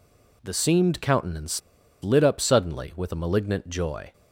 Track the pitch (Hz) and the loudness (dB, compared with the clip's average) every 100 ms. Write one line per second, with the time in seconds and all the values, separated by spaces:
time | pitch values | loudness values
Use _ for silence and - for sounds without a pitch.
0 | _ _ _ _ - 92 - 175 180 160 | _ _ _ _ -8 -2 2 4 4 0
1 | - 135 90 80 76 - _ _ _ _ | 0 0 0 -8 -8 -10 _ _ _ _
2 | 95 139 147 - - 123 87 67 64 85 | 2 4 4 2 2 2 2 -8 -10 -8
3 | 90 82 85 101 101 98 - 87 85 62 | -6 -4 0 0 0 -4 -4 -4 -4 -6
4 | 50 _ _ | -14 _ _